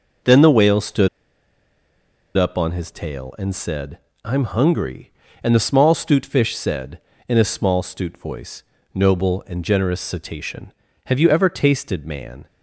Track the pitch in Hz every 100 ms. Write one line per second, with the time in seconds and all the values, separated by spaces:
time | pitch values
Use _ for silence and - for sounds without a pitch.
0 | _ _ - 131 156 120 104 104 - -
1 | 95 _ _ _ _ _ _ _ _ _
2 | _ _ _ 95 90 - 82 87 85 -
3 | 82 69 65 - 98 90 - 73 71 -
4 | _ _ 110 135 123 107 151 135 69 -
5 | - _ _ _ 120 117 - 135 151 165
6 | - 139 - 135 113 - 104 71 67 80
7 | _ _ - 117 107 - 101 90 - -
8 | 87 - 78 60 - - _ _ _ 92
9 | 95 90 92 90 - 87 85 98 92 90
10 | - 87 - 78 - - 101 _ _ _
11 | - 131 160 160 185 - 143 139 - 87
12 | 76 73 58 64 - _